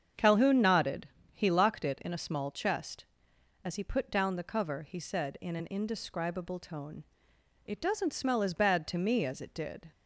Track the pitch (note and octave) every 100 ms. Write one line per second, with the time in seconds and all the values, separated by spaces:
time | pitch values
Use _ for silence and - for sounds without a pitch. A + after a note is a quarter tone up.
0 | _ - G#3+ G#3 C4+ C4 G3 F3+ C#3 -
1 | - _ - - G3+ F3 G#3+ - C#3+ C3+
2 | F3 F3 - D#3 C#3 - G#3 C#3+ - -
3 | - _ _ _ _ _ F#3 F#3+ F#3+ C4+
4 | - G3+ F#3+ F3+ E3+ A3 E3+ C#3+ D3+ F3+
5 | - F#3+ C#3+ - F3+ E3 E3 G3 G#3+ A3
6 | - F3 E3+ F3+ E3+ F3+ - D#3 C#3+ D#3
7 | - _ _ _ _ _ - G#3 E4+ G#4+
8 | F4+ - C4 A#3+ G3 E3+ G#3 F3+ D#3 F3
9 | F#3+ B3 C3+ D3 C#3 - D3+ - D#3+ _